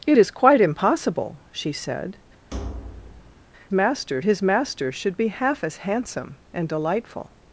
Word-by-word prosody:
'It 300 - +6
is 405 - +7
quite 270 +2 +7
impossible,' 245 - +1
she - - -5
said, - - -7 1.5
'master 195 - +1
his 210 -1 +2
master 195 - +1
should 180 +8 -4
be 225 +3 0
half 260 +7 -1
as 160 -3 -5
handsome 200 - -5
and 170 -2 -4
delightful. 160 +8 -4
200 Hz, 130 wpm, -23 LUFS, 165-255 Hz, 1.5 s, is